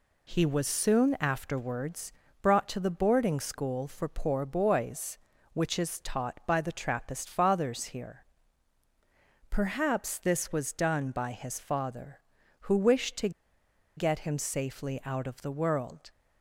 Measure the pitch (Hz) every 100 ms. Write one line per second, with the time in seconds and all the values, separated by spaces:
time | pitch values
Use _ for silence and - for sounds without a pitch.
0 | _ _ - - 160 143 139 - 214 226
1 | 269 277 143 131 - 135 123 123 143 170
2 | - - _ _ 196 202 - 202 185 170
3 | 196 247 226 147 - - 135 127 143 -
4 | 160 - 160 135 139 175 208 156 123 -
5 | - - _ _ _ - 165 - 165 -
6 | - 135 123 - - 165 160 - - 120
7 | - 131 - - 185 190 139 117 - 127
8 | 120 - _ _ _ _ _ _ _ _
9 | _ _ _ _ - - 196 240 311 233
10 | - - 180 175 - 156 135 - 165 156
11 | 135 123 123 123 127 - - 139 131 120
12 | 135 - _ _ _ _ - 196 208 254
13 | - - 208 - _ _ _ _ _ -
14 | 160 156 160 147 - 143 135 - 143 135
15 | 135 131 127 123 143 139 165 147 120 160
16 | - _ _ _